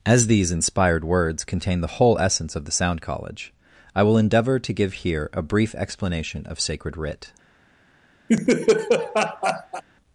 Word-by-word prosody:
As 120 Hz, +2 st, +6 dB
these 100 Hz, -6 st, +3 dB
inspired 85 Hz, 0 st, +2 dB
words 85 Hz, -2 st, 0 dB
contain 90 Hz, -1 st, -3 dB
the 85 Hz, -, -6 dB
whole 120 Hz, -3 st, +6 dB
essence 85 Hz, -4 st, 0 dB
of 80 Hz, -3 st, -7 dB
the 80 Hz, -, -13 dB
sound 90 Hz, -1 st, 0 dB
college, -, -, -10 dB, 0.4 s
I 95 Hz, -, +2 dB
will 105 Hz, +2 st, +5 dB
endeavor 115 Hz, +4 st, +3 dB
to 125 Hz, 0 st, -5 dB
give 100 Hz, -2 st, -3 dB
here 80 Hz, -4 st, -2 dB
a 95 Hz, -, -5 dB
brief 105 Hz, +8 st, 0 dB
explanation 90 Hz, -5 st, -6 dB
of -, -, -12 dB
sacred -, -, -4 dB
writ. -, -, -9 dB
95 Hz, 140 wpm, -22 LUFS, 85-110 Hz, 0.4 s, As